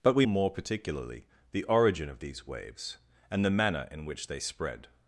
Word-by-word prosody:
But 130 +1 +7
we 135 -1 +8
more 100 -4 +3
particularly 75 - -6 0.2
the - - -2
origin 100 -10 +5
of 65 -3 -13
these 70 -2 -10
waves, - - -9 0.3
and 100 0 +2
the 100 - +5
manner 100 -10 +2
in 75 0 -11
which 75 - -7
they - - -6
spread. - - -5
95 Hz, 190 wpm, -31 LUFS, 75-110 Hz, 0.3 s, we